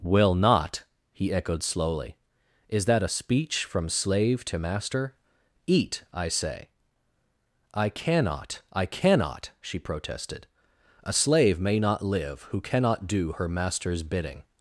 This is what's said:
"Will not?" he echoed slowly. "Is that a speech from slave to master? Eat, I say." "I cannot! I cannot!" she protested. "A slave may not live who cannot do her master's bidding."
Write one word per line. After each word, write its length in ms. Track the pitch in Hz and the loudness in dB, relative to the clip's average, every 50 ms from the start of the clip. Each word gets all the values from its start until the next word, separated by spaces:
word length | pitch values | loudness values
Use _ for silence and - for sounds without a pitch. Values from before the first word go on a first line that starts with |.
"Will 320 | 85 85 95 101 104 98 90 | 2 4 4 6 6 6 6
not?" 500 | 90 98 113 120 90 76 - - - - _ _ _ _ _ | 6 6 6 6 6 4 -2 -8 -12 -14 _ _ _ _ _
he 200 | _ - 98 - | _ -4 -2 0
echoed 300 | 95 92 - - 82 80 | 0 -2 -2 -2 -4 -2
slowly. 540 | - - - 90 80 82 82 73 62 - - _ _ _ _ _ _ _ _ _ _ | -4 -4 -2 -2 0 0 -2 -2 -6 -8 -12 _ _ _ _ _ _ _ _ _ _
"Is 180 | _ 110 107 92 | _ -4 0 2
that 160 | 110 117 110 | 4 2 2
a 60 | 98 | 2
speech 560 | 90 - - - - 123 135 160 - - - - | -2 -4 -8 -2 0 0 0 0 -2 -4 -6 -6
from 260 | - - 90 82 82 | -2 -2 -2 -2 -2
slave 540 | - - - 98 95 101 107 120 127 123 - | -4 -2 0 0 2 2 2 2 0 -2 -4
to 120 | - - | -6 -6
master? 600 | 82 80 85 95 104 - - - 131 135 135 _ _ _ _ _ _ _ _ _ _ _ | -4 -4 -2 -4 -4 -4 -4 -4 -4 -4 -6 _ _ _ _ _ _ _ _ _ _ _
Eat, 380 | - 185 170 101 - - - - _ - | 2 2 2 2 0 -6 -12 -12 _ -8
I 140 | 87 87 85 | -6 -4 -4
say." 400 | - - - 78 - - - _ _ _ _ _ _ _ _ _ _ _ _ _ _ _ _ _ _ _ _ _ - | -4 -4 -4 -6 -6 -10 -14 _ _ _ _ _ _ _ _ _ _ _ _ _ _ _ _ _ _ _ _ _ -2
"I 160 | 104 107 107 | -2 -2 -2
cannot! 720 | - - - 160 165 170 131 85 73 73 69 - - - _ _ | -2 -2 -2 2 2 4 2 2 -2 -4 -8 -12 -14 -14 _ _
I 140 | - 95 95 | -4 -2 -2
cannot!" 680 | - - - - 185 196 147 85 71 62 - - - _ _ | -2 -4 2 4 4 6 4 2 -2 -6 -10 -14 -18 _ _
she 180 | - - - 87 | -12 -10 -10 -8
protested. 680 | - - 80 76 - - - - - - 78 - - _ _ _ _ _ _ _ _ _ _ _ _ | -6 -6 -8 -8 -6 -10 -10 -10 -10 -10 -12 -12 -14 _ _ _ _ _ _ _ _ _ _ _ _
"A 100 | 98 - | -2 0
slave 460 | - - 135 151 160 139 104 87 82 | 0 2 4 4 6 6 4 4 2
may 200 | 92 101 104 107 | 0 0 2 2
not 260 | 107 104 104 - 101 | 2 2 0 0 0
live 380 | 98 98 92 73 71 71 - - - | -2 -2 -2 -2 -4 -8 -10 -10 -6
who 100 | - 101 | -6 -6
cannot 460 | - - - 127 127 117 113 - 101 | -4 0 0 2 2 2 0 -2 -2
do 260 | 90 104 98 87 78 80 | -2 0 0 0 -2 -2
her 140 | - 92 | -4 -4
master's 560 | 85 87 87 90 92 - - - 90 87 82 80 | -2 -2 -2 -2 -2 -4 -4 -2 -2 -2 -2 -4
bidding." 400 | 76 95 92 80 71 67 67 - _ _ _ | -4 -4 -4 -4 -6 -10 -14 -18 _ _ _